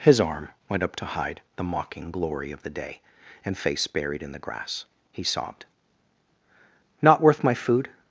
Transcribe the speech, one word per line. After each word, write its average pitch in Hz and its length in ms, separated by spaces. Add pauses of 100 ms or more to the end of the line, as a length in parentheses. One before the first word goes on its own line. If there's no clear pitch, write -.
His 135 180
arm 78 300 (180)
went 95 140
up 90 140
to - 100
hide 76 360 (160)
the 95 60
mocking 85 460
glory 76 420
of 71 120
the 78 80
day, 73 300 (440)
and, 98 100
face 73 300
buried 73 380
in 71 80
the 69 80
grass, - 460 (260)
he - 120
sobbed: - 420 (1400)
"Not 151 180
worth 151 220
my 127 100
food!" 123 380 (180)